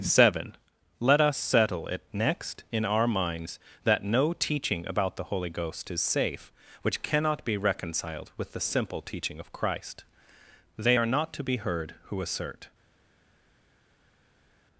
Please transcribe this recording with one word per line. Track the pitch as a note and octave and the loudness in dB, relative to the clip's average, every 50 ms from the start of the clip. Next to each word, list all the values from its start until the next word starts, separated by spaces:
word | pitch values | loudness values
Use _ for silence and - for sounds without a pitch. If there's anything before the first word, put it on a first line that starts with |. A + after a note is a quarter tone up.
Seven, | G2 F#2 - - A#2+ A2 F2 D#2+ E2 - - - _ _ _ _ _ _ _ _ | -2 4 6 6 6 6 6 0 -8 -8 -14 -18 _ _ _ _ _ _ _ _
Let | A#2+ B2+ C#3 D3 | 4 4 6 6
us | D3+ D3+ C#3+ | 6 2 2
settle | - - - - A#2+ A2 G#2 G2 E2+ E2 | -2 -2 2 4 4 4 4 0 -4 -4
it | E2+ F2 F#2 _ _ | -4 -6 -6 _ _
next | - G2+ A2 C3+ - - - - - - - _ | -2 0 2 2 0 -2 -6 -12 -12 -14 -10 _
in | - A2 A2 | -2 -2 0
our | G2 G#2+ A2 A#2 | 2 2 2 2
minds | A#2+ G#2+ F#2+ F#2 E2+ E2 E2 E2 E2 - - - - - - _ | 4 2 2 0 0 -2 -4 -6 -8 -10 -14 -20 -20 -20 0 _
that | A2+ G#2+ - - | 4 4 4 4
no | G2+ A2 B2 C#3+ D#3+ E3+ | 2 2 4 2 2 0
teaching | - - - D3+ C#3+ - - F#2+ E2+ E2+ | -2 -2 -2 -2 -2 0 -2 -2 -2 -2
about | E2 F2+ G#2 G2 F#2 - | -2 0 0 0 0 -2
the | - F2 | -4 -6
Holy | - G2+ F#2 F2+ F2 | -4 -2 -2 -2 -2
Ghost | E2 F2+ E2+ D#2+ - - - - | -2 -4 -4 -4 -4 -8 -8 -6
is | F2+ E2+ | -4 -4
safe | - - - D3 B2+ F2+ C#2+ - - - _ _ - - - - | -2 -2 0 0 0 -2 -4 -8 -14 -20 _ _ -20 -20 -20 -4
which | - A2+ - - - | -2 -2 -2 -2 -4
cannot | - - D3+ D#3 D#3 D3+ - - | 0 0 0 2 0 -2 -2 -2
be | A#2 G#2+ | -4 -2
reconciled | G2+ F#2+ G2+ F2+ - - E2 D#2+ - - E2 D#2+ D2+ D2+ - - | 2 2 2 2 2 -4 -4 -4 -4 -4 -4 -6 -8 -10 -10 -8
with | - G#2 - - | -8 -8 -6 -4
the | F#2+ | -6
simple | - - - C3+ A2+ - F2+ E2 - | -6 -2 0 -2 -2 -2 -6 -8 -8
teaching | - - A#2 - - - D#2 | -6 -8 -6 -6 -6 -8 -8
of | E2 - - | -12 -14 -6
Christ. | - - G2 E2+ - - - - - - _ _ _ _ - - - - - - - _ _ _ | -2 -2 -2 -2 -2 -6 -12 -16 -16 -20 _ _ _ _ -20 -20 -20 -20 -20 -20 -20 _ _ _
They | - G#2+ A#2+ B2 | 0 2 4 4
are | A#2+ A#2 | 4 4
not | A#2 B2 C#3+ D#3+ - - | 2 2 0 -2 -2 -6
to | - C3+ | -6 -4
be | C3 B2+ | -2 -2
heard | A#2 - G#2 F2 E2 D#2+ D#2 - - _ | -2 -2 -2 -2 -2 -4 -8 -12 -18 _
who | - G#2 F#2+ | -6 -6 -4
assert. | F2+ - - - F2+ C#2+ - _ - - _ _ _ _ _ _ _ _ _ _ _ _ _ _ _ _ _ _ _ _ _ _ _ _ _ _ _ _ _ _ _ _ _ _ _ _ _ _ _ _ _ | -4 -4 -6 -6 -6 -8 -8 _ -20 -20 _ _ _ _ _ _ _ _ _ _ _ _ _ _ _ _ _ _ _ _ _ _ _ _ _ _ _ _ _ _ _ _ _ _ _ _ _ _ _ _ _